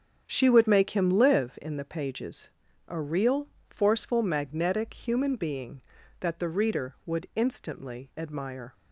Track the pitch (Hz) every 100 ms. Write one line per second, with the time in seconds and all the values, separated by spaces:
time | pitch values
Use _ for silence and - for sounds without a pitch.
0 | _ _ _ - 262 233 226 202 196 208
1 | 185 190 269 190 127 - 156 147 143 170
2 | 139 127 95 - - _ _ _ _ 170
3 | 147 170 226 285 285 _ _ - 208 220
4 | - 233 208 151 143 156 175 202 226 -
5 | - 240 277 254 156 139 123 131 _ -
6 | - - 175 - 170 170 220 165 131 _
7 | - 165 - - 247 - - - 135 120
8 | 135 - 160 147 135 131 123 _ _